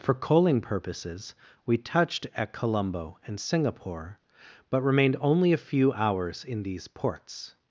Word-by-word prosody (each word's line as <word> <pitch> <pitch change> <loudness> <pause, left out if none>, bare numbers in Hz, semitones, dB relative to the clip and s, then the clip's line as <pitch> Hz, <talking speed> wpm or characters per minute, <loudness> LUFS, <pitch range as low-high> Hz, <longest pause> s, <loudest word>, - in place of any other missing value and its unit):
For 135 - +1
coaling 155 -1 +4
purposes 90 -1 -8 0.3
we 115 - +3
touched 165 +9 0
at 110 -2 -4
Colombo 95 -8 -3
and 105 -3 -8
Singapore, 100 - -3 0.5
but 130 - +2
remained 135 0 +4
only 170 +4 +4
a - - +4
few 135 -2 +2
hours 100 -6 -2
in 110 -5 -6
these 95 -3 -8
ports. - - -7
115 Hz, 140 wpm, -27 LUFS, 95-140 Hz, 0.5 s, coaling